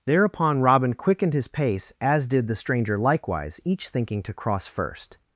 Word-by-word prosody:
Thereupon 160 -3 +3
Robin 130 -1 +5
quickened 190 - +1
his 140 -5 -1
pace, 115 -10 -2
as 145 +1 +2
did 130 -2 +1
the 115 - -2
stranger 115 -2 -1
likewise, 95 - -1
each 180 +1 -2
thinking 110 -5 -4
to 110 - -9
cross 100 -5 -3
first. - - -7
130 Hz, 170 wpm, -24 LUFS, 110-150 Hz, -, Robin